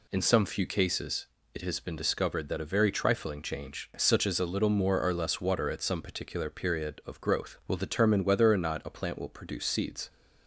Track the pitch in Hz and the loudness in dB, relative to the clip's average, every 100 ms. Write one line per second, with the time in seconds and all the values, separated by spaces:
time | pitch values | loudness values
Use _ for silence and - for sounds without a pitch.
0 | _ 98 - 117 98 - 92 - 92 - | _ -2 4 4 4 0 -2 2 2 0
1 | 82 - - _ _ - 90 82 - 82 | -4 -6 -8 _ _ -8 -6 -6 -6 -4
2 | - - 90 82 73 80 76 104 107 - | -4 0 0 0 -4 -4 0 2 2 4
3 | 117 117 - 73 - - 67 - - - | 0 0 -4 -6 -6 -6 -6 -10 -12 -2
4 | - 113 101 92 87 98 104 104 95 95 | 2 4 2 0 0 2 2 4 4 2
5 | 90 87 82 - 90 90 73 - - 87 | 2 0 -2 0 0 0 -2 -2 -2 -4
6 | 87 - - 87 78 - 90 82 76 78 | -4 -10 -6 -4 -4 -2 -2 0 -2 -6
7 | - 80 104 92 - - - 90 - - | -12 -6 0 0 -2 -16 -4 -2 -2 2
8 | 113 101 92 101 113 101 85 78 - - | 4 4 4 4 4 4 0 -4 -6 -6
9 | 90 - - - 101 62 - - 95 - | -4 -4 -8 -8 -8 -6 -4 -2 -4 -6
10 | - _ _ _ | -12 _ _ _